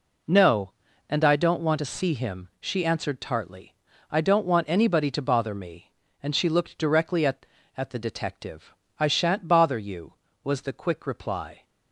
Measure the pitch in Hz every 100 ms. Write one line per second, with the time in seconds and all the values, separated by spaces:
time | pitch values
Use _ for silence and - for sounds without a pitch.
0 | _ _ - 190 180 110 95 _ _ _
1 | _ 151 151 147 170 175 165 151 143 -
2 | 185 127 117 92 90 _ - 190 165 165
3 | - 131 - 120 85 95 - _ _ _
4 | _ 160 160 208 180 175 156 180 226 165
5 | 147 143 131 120 107 101 90 85 _ _
6 | _ _ 143 - 170 165 - - 156 156
7 | 160 170 147 - _ _ _ - 131 120
8 | 110 - 101 _ 95 80 - _ _ _
9 | 151 - 170 202 165 165 160 120 101 90
10 | 82 _ _ _ 135 139 - - - 160
11 | - 120 - 92 78 - _ _ _